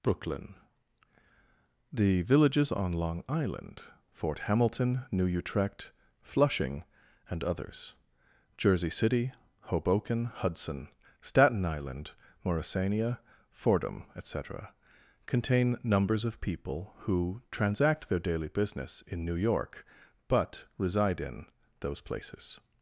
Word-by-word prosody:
Brooklyn, - - -2 1.4
the 95 -4 +4
villages 145 - +6
on 95 -3 -1
Long 85 0 -2
Island, 150 -1 -4 0.3
Fort - - -4
Hamilton, 120 +3 +2
New 95 -1 +2
Utrecht, 100 +3 -2 0.3
Flushing, 70 +5 +2 0.4
and - - -5
others; - - -5 0.6
Jersey 90 -4 +4
City, 120 +5 +2 0.3
Hoboken, 115 +5 +1
Hudson, 85 - -3 0.3
Staten 100 -6 +6
Island, 75 -3 -5 0.3
Morrisania, 100 +7 0 0.3
Fordham, - - +1
et - - -12
cetera, - - -7 0.5
contain 125 0 +3
numbers 105 0 +3
of 115 -1 -3
people 90 +1 -6
who 95 +2 -1
transact 140 +9 +2
their 90 -3 +1
daily 80 -3 -2
business 100 -11 -2
in 85 -1 -6
New 85 0 -2
York, 110 +6 0 0.4
but - - +1
reside 95 0 +2
in - - -8 0.3
those 70 0 -5
places. - - -8
100 Hz, 105 wpm, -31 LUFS, 85-120 Hz, 1.4 s, villages